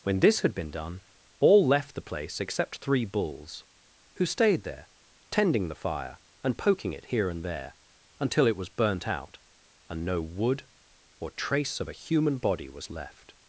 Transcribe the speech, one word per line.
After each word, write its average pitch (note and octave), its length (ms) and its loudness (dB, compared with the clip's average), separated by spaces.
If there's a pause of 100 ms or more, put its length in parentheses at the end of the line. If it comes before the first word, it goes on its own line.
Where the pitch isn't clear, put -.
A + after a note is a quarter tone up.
When G2 160 0
this G3 200 6
had - 160 0
been D#2+ 160 -6
done, E2 300 -8 (380)
all F3 280 8
left C#3 260 2
the - 80 -6
place - 380 -6
except - 380 -4
Three C3+ 280 0
Bulls, D#2+ 580 -4 (520)
who F#3 100 0
stayed F#3 380 2
there, C#2 260 -10 (400)
tending C3+ 380 2
the D#2 80 -6
fire D2 460 -6 (240)
and B2+ 140 0
poking C#3 360 0
it - 160 -10
here G#2 220 0
and E2+ 140 -6
there, D2+ 320 -6 (440)
until C#3 260 2
it A2 120 4
was F2+ 120 -6
burnt G#2 380 0
out D2 320 -6 (500)
and E2 160 -4
no F2+ 160 0
wood G2+ 420 -2 (560)
or D#2+ 120 -6
trace - 480 -4
of - 100 0
a D#2+ 60 -6
human D3+ 460 0
body D#2+ 300 0
was C#2 220 -14
left. - 440 -12 (140)